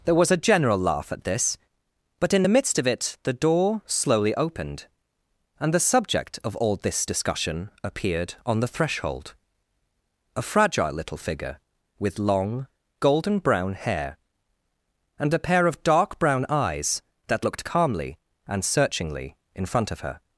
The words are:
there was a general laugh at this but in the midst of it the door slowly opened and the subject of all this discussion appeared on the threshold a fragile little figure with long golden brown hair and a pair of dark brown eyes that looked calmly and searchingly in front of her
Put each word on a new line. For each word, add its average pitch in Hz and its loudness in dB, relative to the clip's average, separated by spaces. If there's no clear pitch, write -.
there 170 2
was 170 4
a 185 4
general 151 4
laugh 80 0
at - -10
this - -2
but 180 2
in 190 4
the 190 4
midst - 4
of 127 0
it - -2
the 131 0
door 175 2
slowly 107 2
opened 78 -4
and 156 0
the 175 2
subject - 0
of 107 -4
all 104 2
this - -4
discussion 90 -4
appeared 87 -4
on 110 0
the 120 0
threshold - -4
a 127 -2
fragile 143 0
little 78 -8
figure 71 -8
with 101 -4
long 104 0
golden 160 2
brown 98 0
hair 80 -6
and 147 0
a 165 0
pair 175 2
of 160 -2
dark 170 2
brown 135 2
eyes 98 -2
that 113 0
looked - -2
calmly 104 0
and 101 -2
searchingly 76 -2
in 92 -4
front 110 -2
of - -8
her 67 -8